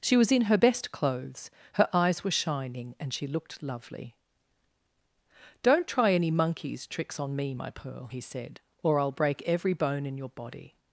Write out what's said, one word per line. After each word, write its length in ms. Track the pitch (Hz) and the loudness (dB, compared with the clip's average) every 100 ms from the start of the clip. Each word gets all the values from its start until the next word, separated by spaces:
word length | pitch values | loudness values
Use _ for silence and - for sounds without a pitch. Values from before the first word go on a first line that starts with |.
She 160 | - 247 | 4 4
was 140 | 220 | 6
in 120 | 262 | 4
her 140 | 208 | 4
best 380 | 208 233 247 - | 6 6 4 -8
clothes; 580 | - 143 127 135 131 - _ - | -2 -2 -2 -8 -14 -18 _ -6
her 140 | - 202 | 2 4
eyes 300 | 175 175 175 | 4 2 2
were 80 | 196 | -2
shining, 640 | - - 143 131 123 123 - | -2 -2 -2 -4 -8 -10 -8
and 120 | 139 | -8
she 140 | - 143 | -6 -4
looked 360 | 147 - - | -4 -6 -12
lovely. 520 | 143 120 - - - _ _ _ _ _ _ _ _ _ _ _ _ _ - _ | -8 -8 -10 -12 -14 _ _ _ _ _ _ _ _ _ _ _ _ _ -20 _
"Don't 240 | 247 311 349 | 4 4 4
try 260 | - 220 | 2 4
any 180 | 180 165 | 4 4
monkeys 560 | 160 165 165 143 120 - | 2 2 0 -6 -8 -8
tricks 320 | - - - | -8 -8 -6
on 160 | 143 | -6
me, 200 | 139 139 | -4 -4
my 180 | 127 127 | -6 -8
pearl," 380 | - 139 123 127 | -8 -12 -12 -10
he 140 | 127 | -10
said, 400 | - 127 117 - _ _ | -8 -10 -10 -14 _ _
"or 180 | 160 147 | 2 2
I'll 120 | 139 | 0
break 300 | 135 151 143 | 0 0 0
every 300 | - 170 - | -2 0 0
bone 320 | 175 147 143 143 | 0 0 -2 -4
in 120 | 135 | -8
your 120 | 131 | -10
body." 460 | - 117 - 131 _ _ | -10 -12 -14 -18 _ _